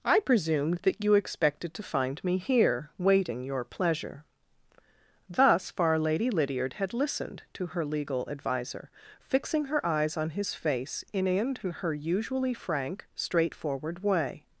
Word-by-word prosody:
I -, -, +6 dB
presumed 170 Hz, -, +2 dB
that 200 Hz, +2 st, +1 dB
you 210 Hz, 0 st, +5 dB
expected 170 Hz, -5 st, +2 dB
to 210 Hz, -, -7 dB
find 135 Hz, -2 st, -2 dB
me 180 Hz, 0 st, +1 dB
here, 180 Hz, -, +3 dB
waiting 185 Hz, -9 st, +3 dB
your 135 Hz, -1 st, -3 dB
pleasure" 160 Hz, +1 st, -2 dB, 1.1 s
Thus 185 Hz, -2 st, +5 dB
far 160 Hz, -2 st, +2 dB
Lady 155 Hz, +10 st, +1 dB
Lydiard 135 Hz, -, 0 dB
had 195 Hz, -1 st, -3 dB
listened 280 Hz, +5 st, -3 dB
to 185 Hz, -, -4 dB
her 170 Hz, -1 st, -3 dB
legal 145 Hz, -4 st, -2 dB
adviser, 130 Hz, -3 st, -4 dB, 0.3 s
fixing 295 Hz, +3 st, 0 dB
her 295 Hz, +1 st, 0 dB
eyes 155 Hz, -1 st, +1 dB
on 155 Hz, +1 st, -1 dB
his 205 Hz, +5 st, -3 dB
face 135 Hz, -3 st, -2 dB
in 190 Hz, -2 st, +1 dB
in 205 Hz, +9 st, +1 dB
her 175 Hz, -6 st, -3 dB
usually 220 Hz, -, -1 dB
frank, 165 Hz, -, -4 dB
straightforward 165 Hz, -1 st, -1 dB
way. 185 Hz, -9 st, 0 dB
170 Hz, 145 wpm, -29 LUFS, 150-200 Hz, 1.1 s, I